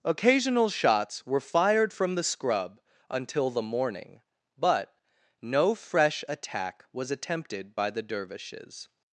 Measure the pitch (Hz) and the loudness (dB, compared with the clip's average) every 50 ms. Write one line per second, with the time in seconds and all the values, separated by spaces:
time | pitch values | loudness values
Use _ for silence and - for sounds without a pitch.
0 | _ 165 165 - - 240 262 269 240 269 247 240 226 208 - - - 127 110 104 | _ -2 -2 4 4 4 4 6 2 2 2 2 2 2 0 2 4 4 4 4
1 | 104 - - - - 127 131 139 - - - 170 180 202 214 220 220 208 - - | 2 -2 -8 -14 -4 -2 -2 -2 -2 2 2 4 4 4 4 2 2 0 0 -2
2 | 190 180 185 175 170 - - _ - 127 110 101 92 90 101 _ _ _ _ _ | -2 -2 0 -2 -2 -4 -6 _ 0 0 0 0 -2 -6 -10 _ _ _ _ _
3 | _ _ - 131 131 - - 151 135 131 120 120 110 110 117 120 131 123 101 87 | _ _ -6 -6 -6 -2 -2 0 0 0 0 -2 -2 -2 -2 -2 -2 -2 -4 -8
4 | - - 98 113 _ _ _ _ _ _ _ - 143 180 156 101 - _ _ _ | -12 -14 -20 -20 _ _ _ _ _ _ _ -2 2 2 2 2 -2 _ _ _
5 | _ _ _ _ _ _ _ _ - 117 131 139 160 202 226 - - - - 170 | _ _ _ _ _ _ _ _ -8 -2 2 2 2 2 0 -2 -8 0 4 4
6 | 151 151 - - - - 151 - - - - 104 92 92 - _ - _ - 123 | 4 4 2 -2 -8 -8 -8 -8 -8 -8 -6 -4 -6 -6 -8 _ -20 _ -8 -8
7 | 131 127 143 - - - 170 165 160 - 110 98 98 98 107 107 101 104 104 113 | -4 -4 -4 -6 -4 -6 -4 -6 -4 -6 -8 -8 -8 -6 _ -2 -2 -2 -2 -6
8 | 110 107 110 101 98 90 92 - - - - - - - - - - _ _ _ | -6 -4 -6 -6 -6 -8 -10 -12 -12 -12 -14 -14 -16 -16 -16 -18 -18 _ _ _
9 | _ _ | _ _